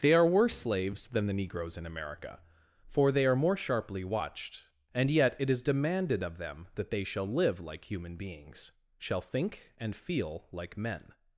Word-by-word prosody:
They 145 +3 +8
are 170 0 +9
worse 200 +8 +6
slaves 100 -3 +1
than 110 -4 0
the 100 - 0
negroes 85 -4 -4
in 85 - -8
America, 80 0 -9 0.5
for 140 -1 +5
they 135 -1 +4
are 130 - +7
more 170 +9 +4
sharply 110 - -2
watched, 95 - -5 0.2
and 130 +3 +3
yet 150 -5 +6
it 135 -1 +1
is 125 -2 +3
demanded 150 - +1
of 85 -2 -5
them 85 0 -9
that 105 - -4
they 105 -4 0
shall 95 0 -3
live 115 - +2
like 80 +1 -11
human 85 -4 -6
beings, 85 -5 -7 0.3
shall - - -2
think - - -4
and 110 -3 -5
feel - - -4
like 85 +2 -9
men! 105 -6 -6
100 Hz, 185 wpm, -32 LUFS, 85-135 Hz, 0.5 s, are